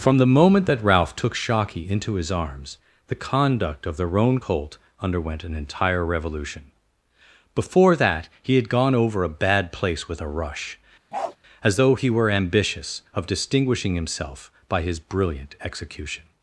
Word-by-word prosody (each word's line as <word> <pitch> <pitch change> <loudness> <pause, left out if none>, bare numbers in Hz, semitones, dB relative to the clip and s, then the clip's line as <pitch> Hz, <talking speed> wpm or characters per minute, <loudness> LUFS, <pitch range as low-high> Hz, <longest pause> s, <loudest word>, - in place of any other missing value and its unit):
From 130 0 +5
the 130 - +6
moment 180 +9 +7
that 145 -9 +1
Ralph 95 -5 +4
took 120 -2 -2
Shocky 105 -8 -2
into 105 +2 -3
his 85 -5 -4
arms, 75 -4 -6 0.3
the - - -7
conduct 130 - 0
of 85 -5 -6
the 90 - -2
roan 115 +8 +3
colt 75 - -4 0.2
underwent 85 -4 -4
an 80 -2 -9
entire 85 +4 -1
revolution. 80 -3 -6 0.9
Before 185 -1 +5
that 85 - +1
he 130 - 0
had 125 -3 +3
gone 130 +2 +3
over 115 -6 +1
a 80 -3 -6
bad 95 -2 +2
place 90 -4 -3
with 85 -1 -9
a 80 - -7
rush, 75 0 -7 0.9
as 105 - +3
though 130 0 +6
he 130 -1 0
were 115 -1 +3
ambitious 100 0 0
of - - -4
distinguishing 125 -9 0
himself 80 -1 -7 0.2
by 95 -3 0
his 85 -1 -4
brilliant 80 -5 -4
execution. - - -9
95 Hz, 160 wpm, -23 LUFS, 80-120 Hz, 0.9 s, moment